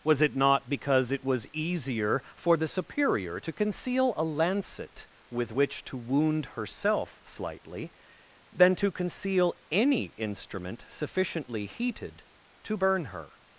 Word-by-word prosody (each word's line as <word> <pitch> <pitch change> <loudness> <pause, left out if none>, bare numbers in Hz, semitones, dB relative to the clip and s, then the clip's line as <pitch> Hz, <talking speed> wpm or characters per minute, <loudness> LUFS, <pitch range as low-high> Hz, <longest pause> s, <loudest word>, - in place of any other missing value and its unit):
Was 155 -1 +4
it 150 - +4
not 135 +1 +4
because 135 -3 +2
it 135 -1 -1
was 130 -4 0
easier 135 -8 0
for 170 -1 +4
the 160 0 0
superior 180 - 0
to 165 - -6
conceal 250 +4 +1
a 160 - +1
lancet 165 +5 -2 0.2
with 120 -2 -3
which 140 +4 0
to 130 - -7
wound 145 +5 +1
herself 110 -5 -2
slightly, - - -8 0.6
than 180 0 +7
to 200 0 +1
conceal 180 +1 +1 0.2
any 235 - +3
instrument 100 -1 -6
sufficiently 150 - -3
heated 240 - -5 0.4
to 215 0 -3
burn 190 -3 +2
her? 85 - -12
155 Hz, 130 wpm, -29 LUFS, 125-185 Hz, 0.6 s, than